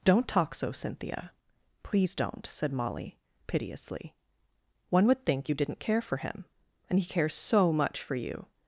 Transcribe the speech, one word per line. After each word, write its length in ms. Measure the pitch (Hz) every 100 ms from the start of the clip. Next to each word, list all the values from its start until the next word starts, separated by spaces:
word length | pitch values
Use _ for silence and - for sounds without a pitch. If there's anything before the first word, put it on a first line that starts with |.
"Don't 240 | - 196 254
talk 280 | 185 160
so, 160 | - -
Cynthia, 600 | - 135 - - - 175 _ _ _ _ _
please 320 | - 202 185
don't," 320 | - 113 - -
said 200 | - 147
Molly, 460 | 131 120 78 - _ _ _ -
piteously. 680 | 160 95 - - - 151 _ _ _ _ _ _ _ _
"One 160 | 180 214
would 180 | 254
think 260 | - 135 147
you 60 |
didn't 260 | 143 143 -
care 200 | - 220
for 180 | - -
him, 260 | - - - _ _ _ _
and 100 | 185
he 60 |
cares 300 | 170 185 156
so 380 | - - 214 175
much 300 | 156 147 -
for 120 | -
you!" 320 | 127 92 - - _